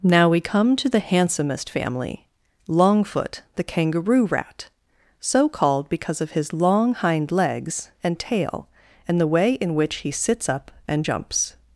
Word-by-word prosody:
"Now 170 -2 +7
we 170 0 +3
come 210 +8 +3
to 275 - +1
the 230 -3 +3
handsomest 175 -8 0
family, 125 0 -5 0.4
Longfoot 195 +5 +2
the 180 - -2
Kangaroo 170 +10 +1
Rat, - - -4 0.5
so 270 +3 +3
called 140 - 0
because 165 -1 -4
of 160 - -4
his 155 -1 -3
long 200 +9 +3
hind 160 -6 0
legs 175 -2 -2
and 170 -1 -1
tail - - -4 0.4
and 175 0 +2
the 165 - +3
way 180 +11 +3
in 170 -10 -3
which 155 0 0
he 145 - -6
sits 230 +10 -1
up 135 +1 -4 0.2
and 150 +1 -1
jumps. 155 - -2
170 Hz, 160 wpm, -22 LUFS, 155-200 Hz, 0.5 s, Now